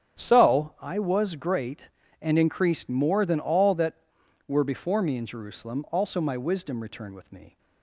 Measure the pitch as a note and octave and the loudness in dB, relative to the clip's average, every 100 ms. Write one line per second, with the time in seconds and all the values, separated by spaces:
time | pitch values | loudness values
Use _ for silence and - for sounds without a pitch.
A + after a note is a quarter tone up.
0 | _ - - A#3+ D#3+ C3+ D3 _ C#3 F#3+ | _ -10 4 8 8 4 -2 _ -8 -4
1 | F#3 G3 G#3 D#3+ E3 F3+ B2 C#3+ - _ | 0 0 -2 -4 -2 -2 -4 -8 -16 _
2 | _ _ D#3+ D#3 D#3+ - F3+ E3 - B2+ | _ _ 2 4 4 2 0 0 -2 0
3 | C#3+ G3+ F3+ D#3+ C3 E3+ G3+ E3+ D#3+ - | 2 2 0 0 0 2 2 2 -2 -4
4 | _ _ _ _ - C#3+ C#3 C3 F3 G#3 | _ _ _ _ -2 0 0 -2 -2 0
5 | F3 B2+ A#2 A#2+ G#2 - A#2 B2 D3+ F3 | 0 -2 -6 -10 -10 -12 -8 -8 -4 -4
6 | G3+ F3+ D3+ B2+ C3+ F#3+ - B2 A2 - | -2 -2 -2 -2 -4 -4 -4 -8 -8 -10
7 | G#2 G2 - F#2 F2 _ _ _ | -12 -12 -16 -20 -20 _ _ _